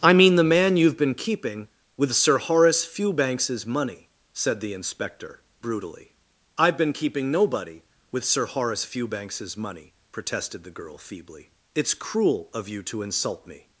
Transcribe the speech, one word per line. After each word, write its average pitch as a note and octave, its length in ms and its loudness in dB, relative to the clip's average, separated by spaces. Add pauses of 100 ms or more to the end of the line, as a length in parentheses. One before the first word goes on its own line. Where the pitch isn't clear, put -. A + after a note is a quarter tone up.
"I E3+ 100 8
mean F#3 220 8
the E3+ 80 6
man F3+ 340 4
you've D#3+ 200 4
been C#3 160 2
keeping G#2+ 540 -6 (280)
with C3 200 0
Sir C3+ 240 4
Horace E3 440 4
Fewbanks's C3 840 -2
money," B2 420 -4 (240)
said A#2 260 -2
the G#2 140 -6
inspector - 680 -10 (200)
brutally. G2+ 520 -8 (440)
"I've E3 200 2
been D#3 140 0
keeping C#3+ 380 -4
nobody A#2 540 -2 (280)
with B2+ 140 -6
Sir B2 200 0
Horace A#2 380 -4
Fewbanks's G#2+ 720 -8
money," F#2 380 -12 (180)
protested G#2 520 -8
the F2+ 120 -20
girl D#2+ 220 -14
feebly. E2 540 -18 (240)
"It's D3+ 180 -2
cruel E3 580 0
of G#2 160 -6
you G#2 140 -8
to G#2 220 -8
insult G2+ 420 -6
me." D2+ 220 -20 (140)